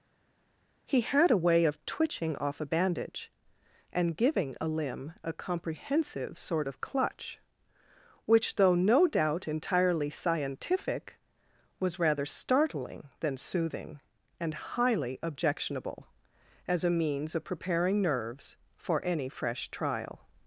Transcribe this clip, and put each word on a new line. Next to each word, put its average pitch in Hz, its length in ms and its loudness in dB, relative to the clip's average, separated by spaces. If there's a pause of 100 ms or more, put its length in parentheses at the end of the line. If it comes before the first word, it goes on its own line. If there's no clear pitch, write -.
(880)
He 254 140 4
had 302 280 4
a 233 60 6
way 170 300 4
of - 180 0
twitching - 540 -2
off 143 240 -4
a 147 40 -4
bandage, 165 640 -2 (640)
and 170 240 0
giving 214 420 0
a 160 100 -2
limb 147 440 -4 (100)
a 170 120 -6
comprehensive 170 1040 -4
sort 156 280 -2
of 139 140 -6
clutch, - 600 -4 (840)
which 226 320 4
though 185 180 6
no 214 320 6
doubt 160 440 0
entirely 170 580 2
scientific, 147 1080 -2 (600)
was 180 220 -2
rather 151 240 2
startling 202 840 -2 (100)
than 139 160 0
soothing, 147 640 -4 (400)
and 160 140 -2
highly 185 680 -2
objectionable 143 840 -4 (600)
as 180 200 0
a 175 40 4
means 156 460 0
of - 80 -2
preparing 180 560 0
nerves 131 560 -2 (180)
for - 300 -2
any 156 240 -2
fresh 120 400 -4
trial. 123 540 -4 (240)